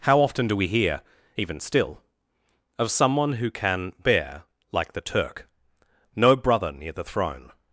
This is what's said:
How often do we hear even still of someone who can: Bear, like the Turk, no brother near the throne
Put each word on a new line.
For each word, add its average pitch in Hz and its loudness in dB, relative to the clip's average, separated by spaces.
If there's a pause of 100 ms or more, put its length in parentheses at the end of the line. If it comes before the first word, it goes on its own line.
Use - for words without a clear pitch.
How 143 6
often 131 0
do 107 2
we 98 0
hear 90 0 (360)
even 82 -6
still - -2 (800)
of 113 -2
someone 143 0
who 117 -4
can: 92 -4 (100)
Bear, 82 0 (280)
like 85 -2
the 87 -8
Turk, - -4 (640)
no 123 6
brother 113 0
near 73 -12
the 87 -8
throne 71 -4 (220)